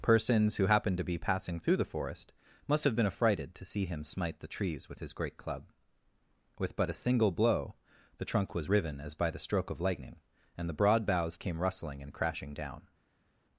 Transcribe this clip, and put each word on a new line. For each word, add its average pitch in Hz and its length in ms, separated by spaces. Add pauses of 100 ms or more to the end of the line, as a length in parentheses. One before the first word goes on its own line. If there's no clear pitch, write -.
Persons 110 540
who 98 100
happened 98 320
to 92 60
be 85 160
passing 92 400
through 170 180
the 117 80
forest - 480 (340)
must 151 180
have 123 100
been 110 100
affrighted 95 480
to - 120
see 101 200
him 82 180
smite 85 360
the - 80
trees 82 420
with - 100
his 78 140
great 78 240
club. 73 340 (880)
With 92 180
but 87 140
a 85 120
single 113 300
blow, 90 440 (420)
the - 80
trunk - 300
was 82 160
riven 80 320
as 76 140
by 85 160
the 78 100
stroke - 300
of 73 100
lightning 85 400 (360)
and 85 120
the 78 100
broad 104 280
boughs 85 300
came 82 240
rustling 78 420
and 69 100
crashing 80 400
down. 71 360 (720)